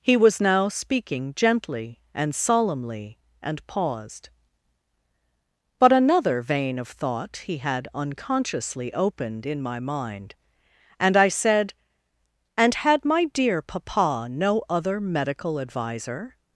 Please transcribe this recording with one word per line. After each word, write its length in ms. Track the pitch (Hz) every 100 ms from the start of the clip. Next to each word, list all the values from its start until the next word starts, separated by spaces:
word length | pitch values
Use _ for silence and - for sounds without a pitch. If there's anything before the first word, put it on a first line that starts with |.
He 160 | - 247
was 240 | 220 -
now 260 | 202 190 196
speaking 640 | - - 262 - 127 135
gently 640 | 139 226 233 - 120 113 117 _
and 220 | - 151
solemnly, 840 | 147 - 233 220 139 120 110 104 - _ _
and 240 | - 156 -
paused. 640 | 208 170 113 107 - - _ _ _ _ _ _ _ _ _ _ _ _ _ _ _
But 140 | 254
another 480 | 262 262 349 202 123
vein 380 | 120 143 135 127
of 80 | 120
thought 560 | - 135 120 196 -
he 120 | - 156
had 300 | 143 127 127
unconsciously 1000 | 139 143 143 - 262 254 131 - 127 123
opened 520 | - 196 - 117 110
in 160 | 127 147
my 180 | 127 120
mind, 560 | 127 147 117 101 98 - _ _ _ _ _ _
and 160 | 190
I 140 | 190 196
said 440 | - 226 214 202 _ _ _ _ _ _ _ _ -
'And 180 | 233
had 300 | 240 302 302
my 200 | 294 330
dear 360 | 330 262 254 170
papa 680 | - 175 - 214 170 123 117
no 360 | 131 196 214 -
other 320 | 170 175 202
medical 600 | 202 165 135 139 175 151
adviser?' 760 | 127 127 117 117 123 127 247 _ _